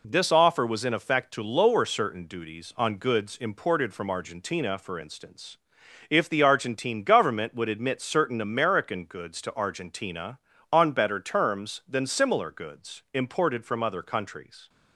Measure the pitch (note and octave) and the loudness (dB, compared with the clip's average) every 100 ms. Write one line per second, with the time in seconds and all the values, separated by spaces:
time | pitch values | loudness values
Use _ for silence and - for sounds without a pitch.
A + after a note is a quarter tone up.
0 | G#2+ D#3 F3+ D#3+ E3+ D#3 A#2+ A2 B2 A2 | 0 0 4 8 8 6 0 0 -2 -2
1 | - C3 - - G#2+ C3+ A3+ G#3+ A2 - | 0 -2 -2 -8 -2 4 4 4 0 -2
2 | G#2 F2+ D#2+ F#2 D#2+ D#2+ D#2+ - A2+ G2 | -4 -4 -12 -12 -12 -14 -14 -2 -2 0
3 | B2+ A2+ G2+ - A2+ G2+ E3+ E3 A#2+ - | 0 0 0 -8 -8 -4 0 0 -2 -4
4 | G2+ F#2 E2 F2 - E3+ A2+ F#2+ - F2 | -4 -4 -6 -14 -6 -4 -2 -6 -6 -10
5 | D2+ - - - - - _ _ - - | -10 -16 -16 -18 -20 -20 _ _ -20 -20
6 | - D#3 E3 D#3 C#3+ C#3 B2 A2+ B2+ A2 | 2 2 2 4 6 6 2 -4 -4 -4
7 | G2+ A3+ E3+ G#2+ A2+ A#2+ A2 G#2+ B2+ B2 | 4 6 6 0 -4 -2 -2 -2 -2 -4
8 | - D#3 D#3 A#2 G#2 A#2 E3 F#3 - F#2+ | 0 0 2 -2 -4 0 2 2 -2 -10
9 | E2 F#2 E2+ D#2+ - - G2+ E2+ F2+ - | -8 -12 -10 -10 -8 -4 -4 -4 -14 -8
10 | G2+ E2 F2 C3 _ _ _ D#3+ E3 B2+ | -8 -8 -10 -12 _ _ _ 4 4 4
11 | G#2 G2+ - G#3 C#3+ G2 G#2+ - _ C3 | 0 0 -2 0 0 -2 -6 -12 _ -4
12 | C3 - C4+ D#3+ E2 - D#2+ C#2+ - - | -2 0 0 0 -2 -10 -14 -14 -18 -20
13 | _ C3+ B2+ - E3+ A#2+ - A#2 A2+ F#2 | _ -4 -2 0 0 0 -4 -2 -2 -4
14 | - A#2 G2 D2 - - - _ _ | -4 -4 -4 -12 -18 -20 -20 _ _